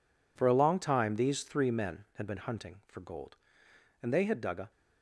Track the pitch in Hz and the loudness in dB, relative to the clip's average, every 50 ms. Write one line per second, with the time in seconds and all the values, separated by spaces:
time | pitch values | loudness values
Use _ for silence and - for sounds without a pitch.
0 | _ _ _ _ _ _ _ - 127 123 123 131 143 156 180 185 - 147 139 127 | _ _ _ _ _ _ _ 2 4 4 6 6 6 4 4 0 0 2 2 2
1 | 110 107 107 104 123 139 143 135 - - - 147 135 127 117 113 104 90 80 98 | 2 2 2 0 0 0 0 -2 -6 -4 0 0 2 2 2 0 -2 -4 -6 -8
2 | 104 _ _ - 110 101 104 95 - - 117 101 - 90 90 98 _ _ - 98 | -16 _ _ -10 -8 -6 -6 -6 -6 -6 -6 -6 -8 -12 -16 -16 _ _ -14 -14
3 | 90 - 85 76 67 - - _ _ _ _ _ _ _ - - _ _ _ _ | -12 -10 -10 -10 -10 -12 -18 _ _ _ _ _ _ _ -20 -20 _ _ _ _
4 | - 120 127 170 196 208 165 123 107 98 87 92 95 - _ _ _ _ _ _ | -4 0 0 0 2 0 -2 -2 -2 -4 -4 -4 -8 -14 _ _ _ _ _ _